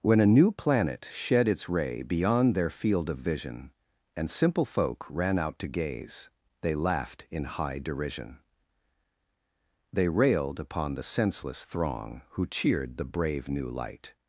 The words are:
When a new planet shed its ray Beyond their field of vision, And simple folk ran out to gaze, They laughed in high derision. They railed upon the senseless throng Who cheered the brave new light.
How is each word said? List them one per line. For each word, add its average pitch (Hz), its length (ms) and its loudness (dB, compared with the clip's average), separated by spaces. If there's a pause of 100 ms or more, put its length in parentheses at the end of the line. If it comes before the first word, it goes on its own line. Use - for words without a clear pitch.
When 110 160 6
a 107 60 8
new 135 260 8
planet 107 600 0
shed 120 340 2
its 101 220 -2
ray 69 320 -2
Beyond 98 540 2
their 85 160 0
field 95 360 0
of 76 120 -4
vision, 67 500 -6 (460)
And 80 160 -4
simple 165 340 2
folk 71 440 -2
ran 92 280 0
out 78 220 -2
to 80 80 -6
gaze, 71 640 -6 (300)
They 82 120 0
laughed 76 560 -2
in 82 140 -4
high 69 340 -4
derision. 69 640 -6 (1500)
They 90 160 4
railed 82 500 2
upon 73 360 -4
the 64 80 -6
senseless 92 640 -2
throng 64 680 -4
Who 92 160 -2
cheered 67 500 -2
the 71 80 -4
brave 76 420 -2
new 69 220 -4
light. 60 460 -10 (140)